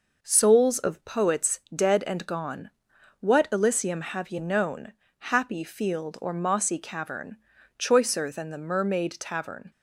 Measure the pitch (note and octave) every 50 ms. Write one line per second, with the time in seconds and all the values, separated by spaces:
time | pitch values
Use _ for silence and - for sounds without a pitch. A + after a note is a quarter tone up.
0 | _ _ _ _ _ - - - - G#3+ A3 A#3+ B3 B3+ B3 - - - D#3+ _
1 | _ - - A3+ G#3 F3 D#3+ D3+ - - - - _ _ E3 - F#3+ F#3+ G3 G#3
2 | - - F#3+ F3 - - F3 E3 D#3+ C#3+ C3 - - - _ _ _ _ _ _
3 | _ - _ _ - F#3+ A#3+ D4 D#4 - G#3+ F#3+ G3+ A#3 A#3+ - - F3+ F3 E3
4 | D#3+ - - F#3 F3+ - F3 E3+ E3 E3+ F#3+ G#3+ G3 D#3+ - - - - _ _
5 | _ _ _ _ - - B3 B3 C4 B3+ G#3 E3 - - - - A3 G3 E3+ D#3+
6 | D#3+ D#3 D#3 - - F3 E3+ E3+ F3 F3+ F#3+ G#3 - - F3+ D#3+ - - - E3
7 | D#3 - C3 - - - G#3+ _ _ _ _ _ - _ _ - - - A#3+ B3
8 | A#3+ A#3+ - F3 D#3 C#3+ D3 - D#3+ D#3+ D#3 D3 D#3 D#3+ F3+ F#3+ G3 G3 G3 F3+
9 | F3 E3 - - - - F3 E3 D#3+ - - - - F#3 _ _